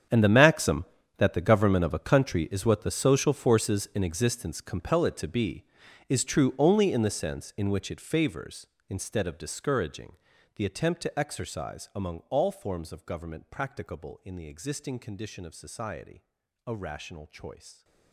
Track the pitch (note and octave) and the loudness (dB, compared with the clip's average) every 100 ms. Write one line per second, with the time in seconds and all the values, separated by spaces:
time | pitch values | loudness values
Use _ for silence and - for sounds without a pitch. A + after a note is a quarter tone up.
0 | _ A#2+ G#2 A#2 D#3 - - D2+ - _ | _ 6 8 10 8 8 0 0 -4 _
1 | _ - G2 F2+ F2 G#2 G#2 F#2 E2 D#2 | _ 0 2 2 4 6 6 4 2 -2
2 | - C#3+ C3+ F2 D#2 F#2+ A#2 G#2+ E2+ - | 2 2 4 -2 -2 -2 2 2 0 0
3 | C3+ C3+ - C3+ C3 A2+ - G2+ - G#2 | 4 4 2 0 4 4 4 -2 -2 -2
4 | F2+ E2+ A#2+ - E2+ D2 - F#2+ - E3 | -2 0 -2 -2 -8 -10 -8 -8 0 0
5 | C3 - D2+ A#2+ G#2 E2 _ _ - - | 0 -2 -6 -2 -4 -6 _ _ -20 -20
6 | _ C3 - - C3 - D3+ G#3+ G3 A#2+ | _ -2 0 2 2 4 4 6 4 2
7 | G#2+ - D#2+ C#2 - - G2+ G2 - E2 | 0 -2 -6 -6 -10 -4 -2 -2 -4 -12
8 | - D#3+ D3+ E2+ - - - _ _ F#2+ | -4 -2 -2 -4 -14 -18 -20 _ _ -10
9 | - A2+ F2+ D2+ D#2+ - - C3 D#2+ - | -6 -4 -4 -8 -12 -8 -2 -2 -2 -8
10 | A#1 - _ _ _ - G2+ - D#3+ F3 | -18 -20 _ _ _ -6 -6 -2 -2 -2
11 | - - D3 - D#2 - A#1+ G1+ - G2+ | -6 -4 -6 -8 -10 -8 -10 -12 -12 -8
12 | F#2 E2 _ C3 F#3+ G3 G#2 F2 D#2+ D#2 | -6 -8 _ -2 -2 -4 -8 -8 -8 -14
13 | - E2+ E2 D#2+ _ - C3+ - - D2+ | -10 -10 -8 -14 _ -10 -10 -10 -12 -12
14 | D2 - F#2+ F2+ D#2 D2 C#3 C#3+ - B2 | -14 -16 -14 -14 -14 -12 -10 -10 -10 -12
15 | - G2 A2 - E2+ - - - A2 D#2 | -12 -12 -12 -12 -16 -16 -18 -12 -10 -10
16 | G1+ - _ _ _ _ - A2+ F2+ D2+ | -14 -20 _ _ _ _ -12 -8 -8 -10
17 | - E2+ D2+ - D2 - - - _ _ | -12 -16 -18 -16 -16 -16 -20 -20 _ _
18 | _ | _